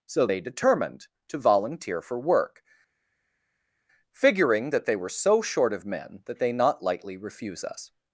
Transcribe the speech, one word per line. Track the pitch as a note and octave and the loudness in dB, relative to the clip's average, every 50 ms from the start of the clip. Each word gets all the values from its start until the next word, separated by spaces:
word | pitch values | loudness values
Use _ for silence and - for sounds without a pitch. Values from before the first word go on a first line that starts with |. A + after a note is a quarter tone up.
| _ | _
So | - - D#3+ C3 | -4 0 0 2
they | G2+ G2 F#2+ | 2 0 -4
determined | E2 B2+ - - A#3 C4 B3 D#3 F#2+ C#2 B1 B1+ - _ _ _ _ _ | -4 -10 -10 0 2 2 4 4 0 -6 -8 -16 -20 _ _ _ _ _
to | - | -12
volunteer | D3 A#2+ A#2+ G#2 G2 G2+ A#2+ - - - G#2+ F2+ E2 | 0 4 4 4 4 2 -2 -10 -10 -8 -6 -6 -8
for | D#2+ - B2 B2 | -6 -6 -8 -6
work, | C3 D#3+ F3 A2+ D2 - _ - _ _ _ _ _ _ _ _ _ _ _ _ _ _ _ _ _ _ _ _ _ _ _ _ _ _ _ _ _ _ | 0 2 2 2 2 -2 _ -20 _ _ _ _ _ _ _ _ _ _ _ _ _ _ _ _ _ _ _ _ _ _ _ _ _ _ _ _ _ _
figuring | _ - - C#4 G#3 F#3+ F3 B2+ A2 G#2+ A#2+ D3+ | _ 4 4 4 6 6 4 4 4 2 2 0
that | C#3+ B2 - | -2 -2 0
they | - A2 | 0 -2
were | G2 F2+ F#2 | -2 -4 -8
so | - - - F#3+ G#3+ A3+ | -8 -2 2 2 2 2
short | G#3+ - - E3 C3 A2+ G#2 | 2 -2 0 0 0 0 0
of | F#2 F2 | -4 -6
men | G2+ F#2+ D2+ C#2 - - G#2+ _ | -8 -8 -8 -10 -14 -18 -18 _
that | - A#2+ _ | -14 -6 _
they | B2+ A#2+ | -4 -4
not | A#2+ B2 A#2+ C#3 - - - | 0 2 2 0 0 0 -2
lightly | F#2 F2+ - - G2 F#2+ | -4 -4 -4 -6 -14 -14
refuse | F#2+ G2+ G2+ - - A#2 G2+ F2 - - | -12 -12 -14 -12 -10 -12 -12 -10 -10 -12
us. | - - - - - _ _ _ _ | -12 -12 -14 -18 -20 _ _ _ _